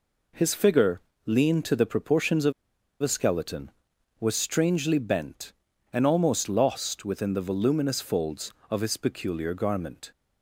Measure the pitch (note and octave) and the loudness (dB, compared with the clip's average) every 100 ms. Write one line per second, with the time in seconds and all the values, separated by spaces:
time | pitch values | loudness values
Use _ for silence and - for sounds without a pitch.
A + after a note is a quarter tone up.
0 | _ _ _ - E3 - G3+ D3+ G2+ F2 | _ _ _ -2 -2 4 4 6 4 0
1 | _ _ - A2+ D3+ D#3+ - B2 A2+ A2+ | _ _ 0 2 4 2 0 0 2 0
2 | - D#3+ - D#3+ C#3+ - _ _ _ _ | 2 0 2 2 0 -2 _ _ _ _
3 | C#3+ - A2 F2 - D#2 C#2+ _ _ _ | -4 0 0 0 -4 -10 -12 _ _ _
4 | _ _ A2+ - - - E3 F3 C#3+ D3+ | _ _ -2 -2 -2 0 2 0 0 -2
5 | G#2+ F#2 C#2+ - - _ _ _ _ A#2+ | 0 -2 -2 -14 -20 _ _ _ _ 0
6 | C#3 E3+ E3 A2 - G2+ C3 - - - | 2 4 2 0 0 2 2 0 -10 -8
7 | G2+ F#2+ G2+ G2 F2+ F#2+ A#2 D#3 C#3 B2 | -6 -4 -2 -2 -2 0 2 2 -2 -4
8 | - F#2 D#2+ D2+ - _ _ G#2+ A2 - | -2 -2 -2 -6 -12 _ _ -4 -4 -4
9 | C3 - G2 E2 D#2+ F2+ G#2 G2+ D#2+ B1 | -4 -4 -6 -4 -4 -2 -2 -2 -6 -12
10 | - _ _ _ | -20 _ _ _